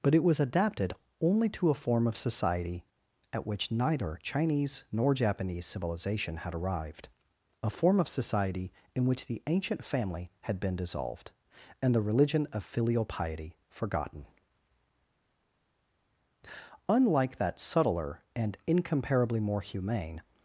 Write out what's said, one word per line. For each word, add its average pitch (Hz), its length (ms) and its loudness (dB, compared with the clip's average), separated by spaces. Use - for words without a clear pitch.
But 143 140 4
it 160 80 4
was 165 160 4
adapted 143 540 0
only 214 280 4
to 180 200 2
a 143 60 4
form 117 320 2
of 110 100 0
society 87 680 0
at 113 120 -4
which 104 260 -2
neither 113 500 0
Chinese 143 720 0
nor 120 220 2
Japanese 95 520 0
civilization 85 720 -4
had 85 160 -8
arrived, 82 560 -4
a - 80 0
form 190 300 4
of 156 80 2
society 95 640 -2
in 127 100 2
which 127 200 0
the - 200 -6
ancient 185 380 -2
family 92 460 -4
had 95 180 -4
been 92 160 0
dissolved, 71 560 -6
and 131 120 4
the 113 80 4
religion 143 500 2
of 107 120 -4
filial 117 420 0
piety 80 500 -6
forgotten. 76 580 -6
Unlike 185 480 4
that 90 220 -2
subtler 85 640 0
and 110 300 -2
incomparably 131 760 2
more 104 220 0
humane 92 600 -4